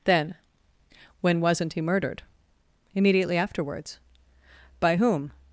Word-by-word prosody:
"Then, 175 -2 +3 0.9
when 175 -3 +3
wasn't 170 -1 +1
he 165 - -4
murdered?" 180 +5 -2 0.7
"Immediately 190 -3 +3
afterwards." 170 -5 -4 0.8
"By 170 -1 +4
whom?" 175 - +1
175 Hz, 100 wpm, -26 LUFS, 165-190 Hz, 0.9 s, By